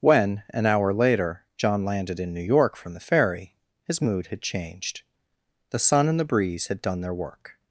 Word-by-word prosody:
When, 105 -9 +5
an 110 - -2
hour 105 -2 +3
later, 100 -7 +1
John 105 -3 0
landed 95 -3 -4
in 90 -1 -5
New 85 - -7
York 85 - +4
from 85 -1 -13
the - - -14
ferry, 95 - +1 0.3
his 170 0 -2
mood 95 -6 -1
had - - -10
changed. 90 -1 -6 0.7
The - - -3
sun 145 +1 +6
and 160 +1 +1
the 165 - +1
breeze 95 - -1
had 100 -1 -5
done 90 -2 -3
their 90 0 -5
work. 90 0 -11
100 Hz, 195 wpm, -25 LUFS, 90-110 Hz, 0.7 s, sun